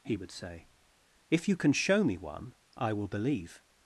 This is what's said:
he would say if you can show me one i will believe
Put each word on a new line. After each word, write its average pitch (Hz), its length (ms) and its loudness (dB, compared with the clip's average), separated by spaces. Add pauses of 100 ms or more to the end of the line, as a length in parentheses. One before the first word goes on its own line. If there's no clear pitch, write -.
he 113 140 0
would 90 140 -10
say 87 360 -12 (600)
if 165 180 2
you 196 80 4
can 151 180 4
show 202 300 4
me 107 140 2
one 85 360 -10 (220)
i 110 160 0
will 104 160 -2
believe 104 540 -4 (240)